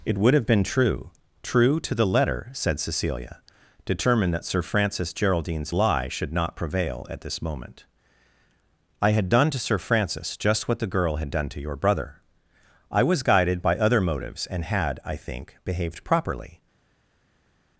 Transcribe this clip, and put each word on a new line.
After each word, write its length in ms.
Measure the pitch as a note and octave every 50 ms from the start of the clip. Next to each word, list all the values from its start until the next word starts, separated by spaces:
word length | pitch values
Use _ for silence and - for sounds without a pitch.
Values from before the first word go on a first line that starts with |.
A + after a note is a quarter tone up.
| -
"It 140 | - G#2+
would 160 | G2 G2+ B2 C#3
have 120 | D3 A#2
been 180 | - A#2 G2+ F#2+
true, 480 | - - C3 B2+ G#2 C#2 A1+ - - _ _ _ _ _ _ -
true 360 | - - B2 A#2+ C3 D3+ D#3+
to 120 | - - B2
the 140 | G#2 A2+
letter," 420 | F#2+ F#2+ B2+ C#3 F2 B1+ A#1+ - A#2+ C3+
said 260 | - - F2+ D#2 D2+
Cecilia, 600 | - - D#2+ - - D#2+ C2+ A#1 A#1+ - - - _ _ _ _ _ _ _ _ _
determined 480 | - F#2 - - B2 B2 A2+ G2 F2+ E2+
that 120 | E2+ -
Sir 180 | - - F#2 E2
Francis 500 | - - G#2 G#2 G2+ - - F#2 - -
Geraldine's 640 | - G#2 G2 F#2 E2+ D#2+ F2+ E2 D#2 D2 - E2+
lie 340 | F2+ G#2+ G#2+ E2+ C2+ B1+
should 240 | C#2 - - E2+ C#2+
not 240 | D#2 F2 E2 - -
prevail 500 | - F2 D2+ E2+ F#2 F2 D2 A#1+ B1 - -
at 120 | - C#2+
this 200 | - D2 - -
moment. 440 | - E2 D2+ C2 A#1+ - - - - _ _ _ _ _ _ _ _ _ _ _ _ _ _ _ _ _ _ _ _ _ _ _
"I 100 | G2+ G#2+
had 180 | G#2+ A2 F#2+ F#2
done 220 | A2 A#2+ C#3+ D#3
to 80 | C3 B2
Sir 180 | - - A2+
Francis 600 | F2+ - - A#2+ A2 G2+ E2+ - - F2 - -
just 320 | - - G#2 G#2+ - - -
what 100 | A#2 -
the 80 | A#2
girl 300 | F#2+ F#2+ F#2+ F2+ E2 D2+
had 140 | D2+ D#2 C#2+
done 180 | C#2 D#2 D2+ D2
to 120 | - D2
your 140 | C#2+ D2+ C#2+
brother. 460 | C#2+ - G2 G2+ D#2 B1 B1 - _ _ _ _ _ _ _ _ _ _ _ _ _ _ _
I 120 | - G2+ A#2
was 200 | D3+ F3+ C#3+ -
guided 380 | C3 G#2+ F#2 F2+ E2+ F#2 F2+
by 160 | - F2 E2+
other 240 | - A2 A2 B2 A2
motives 460 | F#2+ E2+ D2+ C2+ B1 A1+ A1+ - -
and 180 | - - E2+ D#2+
had, 360 | F2+ G#2+ G2 E2 D2 C2+ C2+ -
I 120 | E2 D#2
think, 400 | D2 - - B1+ B1 - - _ _ _
behaved 380 | G2+ F2 E2+ F2 E2 D#2 - _
properly. 560 | - E3 E3+ - - C#2+ A#1 G#1+ - - _ _ _ _ _ _ _ _ _ _ _ _ _ _ _ _ _ _ _ _ _ _ _ _